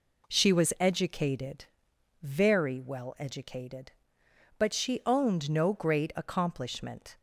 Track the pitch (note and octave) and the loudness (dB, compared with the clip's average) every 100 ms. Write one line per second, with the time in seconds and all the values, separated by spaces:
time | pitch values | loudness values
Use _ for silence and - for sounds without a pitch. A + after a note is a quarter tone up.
0 | _ _ _ - G3+ F3 D#3+ - F#3 F3 | _ _ _ 2 4 6 4 2 0 2
1 | F3+ - D3 C3 C3 D#3 - _ _ _ | -4 -2 -2 -2 -8 -12 -20 _ _ _
2 | _ _ C#3+ C#3 G#3 G3+ C#3+ C3 C3 C3 | _ _ -8 2 4 4 2 -4 -8 -10
3 | B2 - C#3+ - - B2+ B2+ C3 C3+ _ | -10 -8 -10 -10 -10 -12 -10 -14 -16 _
4 | _ _ _ _ _ _ G#3+ - - B3+ | _ _ _ _ _ _ 0 0 -2 -2
5 | - C4+ C4 F3+ C#3+ D#3 E3+ G#3+ D#3+ D3+ | 2 4 4 2 0 2 2 2 2 2
6 | D#3 - - - F3 - F3+ - B2 A2+ | 0 -6 -4 -2 -2 -4 -8 -8 -10 -12
7 | - - | -18 -20